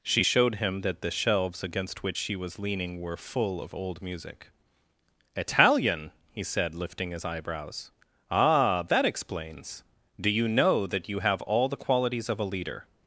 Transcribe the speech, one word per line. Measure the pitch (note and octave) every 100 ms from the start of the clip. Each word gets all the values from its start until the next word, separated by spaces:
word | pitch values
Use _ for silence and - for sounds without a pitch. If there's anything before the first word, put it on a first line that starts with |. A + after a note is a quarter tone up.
She | - -
showed | - B2+ B2
him | G#2 G#2 F#2+
that | G2 E2+
the | F2
shelves | - A#2+ G#2 F#2 F2
against | F#2+ G2 F#2+ -
which | G2
she | - -
was | F#2+ F2+ -
leaning | G2+ G2 F2+ F2
were | F2 E2+
full | - C3 G#2 F2+
of | -
old | E2+ F#2+ E2+
music. | F#2 F2 - - - _ _ _ _ _ _ _ _
"Italian!" | - F3 - F#3 C#4+ A#2+ D#2 D#2 _ _
he | -
said, | F#2+ - E2+
lifting | D#2+ F2 - F2+
his | E2+
eyebrows. | F2+ E2 D#2+ D#2+ D2 - - _ _ _ _
"Ah, | F2+ C3+ D3+ A#2 F2+
that | F2 G#3
explains. | C#4 - - F2+ D#2+ D#2+ - - _ _ _ -
Do | G2+
you | G#2 A#2
know | A2+ F3 C#3
that | F#2+ G2 F#2+
you | G2
have | G#2 G2
all | - A2 C3+
the | C#3+
qualities | - B2+ B2 A#2+ A2+
of | G#2+
a |
leader!" | G2+ F#2+ E2+ A1 - _